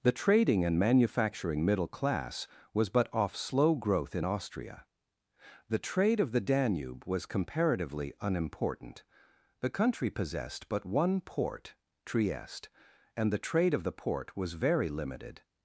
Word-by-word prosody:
The 125 - +7
trading 200 - +4
and 85 -1 +2
manufacturing 110 -7 +3
middle 95 -2 +2
class 135 - -3 0.3
was 110 -1 +2
but 120 +3 +3
off 105 -4 0
slow 150 +5 +3
growth 95 - -1
in - - -1
Austria. 95 -1 -6 0.8
The 110 -1 0
trade 210 +4 +2
of 140 - +2
the 125 - +3
Danube 95 - 0
was 95 -1 -2
comparatively 90 - -1
unimportant; 85 - -4 0.6
the 130 - -1
country 210 - +1
possessed 95 -8 -6
but - - -3
one 170 - +2
port, - - -5 0.3
Trieste, 110 -5 -2 0.5
and 110 -2 +1
the 105 - +1
trade 170 - +2
of - - 0
the - - -2
port - - -5
was 90 -3 -4
very 80 - +2
limited. 75 -4 -8
105 Hz, 140 wpm, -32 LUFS, 85-135 Hz, 0.8 s, The